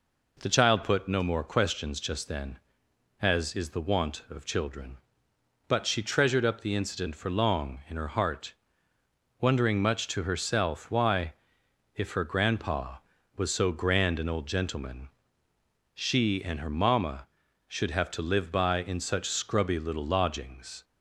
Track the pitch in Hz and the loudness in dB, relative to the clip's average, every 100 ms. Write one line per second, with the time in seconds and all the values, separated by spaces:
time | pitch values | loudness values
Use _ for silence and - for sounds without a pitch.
0 | _ _ _ _ - - 120 107 - 98 | _ _ _ _ 2 6 8 6 4 2
1 | - 95 90 82 73 120 98 - 76 71 | 2 0 2 0 2 2 2 0 -4 -6
2 | - 78 - 76 69 62 _ _ _ _ | -6 -6 -6 -6 -8 -12 _ _ _ _
3 | _ _ 101 87 80 101 80 90 82 98 | _ _ 2 2 0 -4 -4 -4 0 2
4 | 78 73 - 80 - 95 73 69 65 67 | 0 -4 -12 -12 -4 -4 -4 -8 -14 -16
5 | _ _ _ _ _ _ _ 117 - - | _ _ _ _ _ _ _ 0 0 -4
6 | 107 - 139 127 117 110 107 101 98 - | -2 2 4 4 2 0 -2 -2 -2 -4
7 | 82 76 95 92 113 90 69 65 - 80 | -6 -4 -4 2 2 2 -2 -10 -10 -8
8 | 78 110 92 71 - _ _ _ _ _ | -4 0 -2 -2 -12 _ _ _ _ _
9 | _ _ _ _ 123 131 117 104 104 113 | _ _ _ _ 2 4 2 4 2 0
10 | - - 90 87 - 113 90 76 - 117 | -2 -4 -2 -2 0 0 0 -2 -2 0
11 | 117 95 82 - _ _ _ _ _ - | 2 2 -2 -8 _ _ _ _ _ -6
12 | 98 98 80 95 107 113 - 73 65 65 | -2 -2 -2 2 2 0 -2 -4 -4 -14
13 | _ _ _ - 92 - 95 80 90 92 | _ _ _ -4 -4 0 0 2 2 4
14 | 92 82 82 82 71 95 90 - 67 64 | 2 0 -2 -4 -2 -2 -2 -6 -8 -12
15 | 65 _ _ _ _ _ _ _ _ - | -16 _ _ _ _ _ _ _ _ -6
16 | - 131 110 95 90 78 76 76 107 123 | 0 2 2 0 -2 -4 -4 2 4 4
17 | 80 69 - _ _ _ _ - 98 82 | 0 -6 -14 _ _ _ _ -4 0 0
18 | 87 - 82 98 85 92 92 90 87 90 | -2 -2 0 0 0 0 2 0 -2 -6
19 | - 95 - - - 107 92 85 80 78 | -2 -4 -2 -4 0 0 2 0 -2 -4
20 | 73 92 90 76 65 64 - - _ _ | 0 2 2 -2 -12 -16 -16 -16 _ _